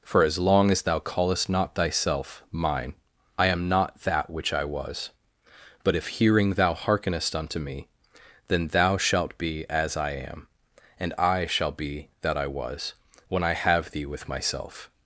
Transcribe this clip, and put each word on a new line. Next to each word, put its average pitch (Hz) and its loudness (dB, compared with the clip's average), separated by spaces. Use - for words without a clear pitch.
For - 4
as 78 2
long 98 4
as 92 2
thou 82 0
callest - -2
not 92 -2
thyself 78 -2
mine, 73 -2
I 92 4
am 90 0
not 92 2
that 78 0
which 80 -4
I 73 0
was. 71 -6
But 87 2
if - -2
hearing 107 4
thou 90 2
hearkenest - -2
unto 78 -4
me, 71 -6
then 85 0
thou 90 4
shalt - 0
be 78 -4
as 78 -2
I 73 -2
am, - -10
and 87 -4
I 90 2
shall 80 -2
be 73 -8
that 78 0
I 71 0
was, 67 -6
when 90 0
I 85 2
have 85 2
thee 76 -6
with 71 -10
myself. - -6